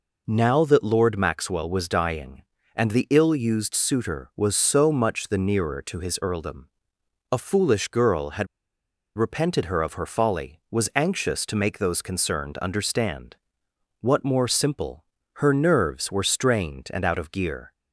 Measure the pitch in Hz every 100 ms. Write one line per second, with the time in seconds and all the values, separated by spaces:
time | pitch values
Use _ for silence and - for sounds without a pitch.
0 | _ _ - 110 117 139 156 147 107 113
1 | 117 104 92 80 - 87 80 92 85 92
2 | 85 80 65 69 _ _ _ - 113 113
3 | - 143 160 151 117 110 107 - - 135
4 | 104 73 64 - 104 - - 143 156 143
5 | 110 - - 98 95 101 80 67 - 87
6 | 87 - 98 87 78 73 71 _ _ _
7 | _ _ _ 123 - 196 175 104 - 117
8 | 120 82 73 90 101 _ _ _ _ _
9 | _ 104 110 - 170 165 82 85 80 -
10 | 82 - 113 87 67 - _ 113 110 139
11 | 165 190 - 69 - 107 101 - 95 87
12 | - 92 - 82 71 76 92 101 - -
13 | 107 69 60 - _ _ _ _ _ _
14 | 113 143 139 131 123 - 147 143 71 62
15 | _ _ _ - 143 139 160 151 82 65
16 | - 98 92 - 131 113 82 67 - 92
17 | 90 82 80 95 87 67 60 _ _